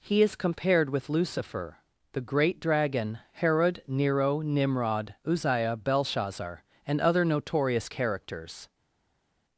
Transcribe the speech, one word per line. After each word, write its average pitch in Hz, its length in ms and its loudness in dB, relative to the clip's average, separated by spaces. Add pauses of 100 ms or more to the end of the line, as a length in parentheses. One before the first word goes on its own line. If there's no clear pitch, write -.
He 208 200 4
is 214 120 2
compared 170 540 2
with 135 200 -2
Lucifer, 127 680 -2 (360)
the 135 80 -4
great 139 380 0
Dragon, 135 600 0 (140)
Herod, 170 540 0
Nero, 139 540 0
Nimrod, 131 720 0 (100)
Uzziah, 127 540 0
Belshazzar, 104 880 -2 (240)
and 147 120 0
other 170 240 4
notorious 147 640 0
characters. 95 840 -6 (880)